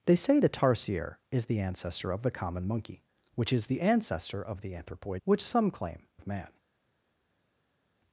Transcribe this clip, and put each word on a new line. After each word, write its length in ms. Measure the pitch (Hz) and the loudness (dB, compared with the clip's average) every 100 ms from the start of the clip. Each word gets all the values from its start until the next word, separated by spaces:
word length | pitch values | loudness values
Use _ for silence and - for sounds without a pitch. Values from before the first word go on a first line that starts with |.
| - | 6
They 80 | |
say 240 | 175 - 294 | 4 6 6
the 100 | 190 | 6
tarsier 680 | - 131 117 - 90 78 - _ | 4 4 4 0 -2 -4 -10 _
is 160 | 127 113 | -2 0
the 140 | 110 | 0
ancestor 500 | 95 90 87 - 95 | 0 -2 -6 -4 -4
of 120 | 95 | -2
the 100 | 123 | -2
common 340 | - 92 87 90 | -2 -4 -4 -2
monkey, 360 | 117 - - _ _ _ - | -2 -4 -16 _ _ _ -4
which 160 | 113 | 0
is 140 | 123 104 | 0 0
the 160 | 135 | 0
ancestor 600 | 185 233 214 87 - 101 | 2 2 0 -6 -6 -8
of 200 | 98 95 | -8 -8
the 120 | 98 | -8
anthropoid 480 | 87 - - 101 95 - | -12 -12 -12 -8 -6 0
which 180 | 202 | 0
some 260 | - 240 208 | 2 2 0
claim 380 | - 87 85 _ - | -2 -8 -8 _ -16
of 100 | 98 | -8
man. 260 | 101 80 _ _ _ _ _ _ _ _ _ _ _ _ _ _ _ _ | -8 -8 _ _ _ _ _ _ _ _ _ _ _ _ _ _ _ _